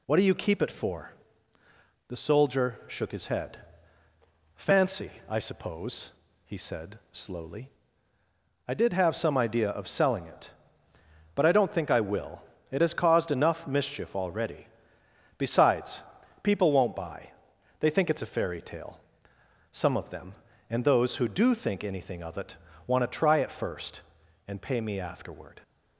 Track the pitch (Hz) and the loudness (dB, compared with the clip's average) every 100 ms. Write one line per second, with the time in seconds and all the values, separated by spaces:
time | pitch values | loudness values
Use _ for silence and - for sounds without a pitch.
0 | - 160 196 185 - 202 160 - 104 85 | 2 4 4 2 2 2 0 -2 -4 -4
1 | - - _ _ _ _ _ _ _ _ | -12 -20 _ _ _ _ _ _ _ _
2 | _ 123 - 147 143 135 127 113 - - | _ -8 2 4 4 2 -2 -4 -14 -6
3 | 110 101 - 107 78 - - - _ _ | -4 -6 -4 -4 -4 -14 -20 -20 _ _
4 | _ _ _ _ _ _ - 190 185 - | _ _ _ _ _ _ 2 4 4 -2
5 | 104 - - 110 - - 92 82 104 - | -8 -12 -4 -4 -4 -8 -8 -8 -8 -8
6 | - _ _ _ _ 98 - 82 82 107 | -12 _ _ _ _ -10 -8 -8 -10 -16
7 | _ - - 87 80 92 131 _ _ _ | _ -14 -10 -8 -8 -12 -14 _ _ _
8 | _ _ _ _ _ _ - 135 233 180 | _ _ _ _ _ _ -6 2 2 4
9 | 175 - 160 139 117 117 104 104 95 - | 4 4 2 4 2 2 0 -2 -6 2
10 | 147 104 82 - - _ _ _ _ _ | 2 2 -6 -16 -20 _ _ _ _ _
11 | _ - - - 156 190 196 180 151 123 | _ -20 -8 2 4 4 2 0 2 2
12 | 101 98 73 85 - _ _ 135 165 - | 2 -4 -4 -14 -18 _ _ 0 0 2
13 | 175 165 160 135 151 160 - 139 - - | 4 4 4 2 2 0 -2 -2 -2 -8
14 | 87 98 92 95 117 76 - _ _ _ | -6 -6 -4 -4 -6 -8 -18 _ _ _
15 | _ _ _ _ 135 - 139 90 - - | _ _ _ _ 0 6 6 4 -6 -12
16 | - - - _ - 202 175 139 120 95 | -14 -20 -20 _ 0 4 4 4 2 -2
17 | 87 78 - - _ _ _ _ 156 156 | -10 -12 -16 -20 _ _ _ _ 2 2
18 | 175 151 110 120 95 87 - 82 - - | 0 -2 -2 -2 -2 -4 -10 -12 -12 -16
19 | _ _ _ _ _ _ _ - 147 120 | _ _ _ _ _ _ _ -2 0 0
20 | - 85 90 101 _ _ _ 117 123 127 | -4 -12 -12 -18 _ _ _ 0 4 4
21 | 123 - 120 101 247 233 113 95 101 95 | 2 0 -2 2 2 2 -2 -4 -6 -6
22 | - 90 82 90 - - - - - 127 | -8 -10 -8 -8 -10 -14 -20 -18 -2 0
23 | 120 - 156 156 117 - 95 76 - - | 0 2 4 4 0 -4 -6 -6 -10 -12
24 | - _ _ _ - 98 - 123 110 98 | -20 _ _ _ -10 -10 -4 -4 -2 -4
25 | 87 87 - 80 76 - _ _ _ | -6 -10 -14 -16 -18 -20 _ _ _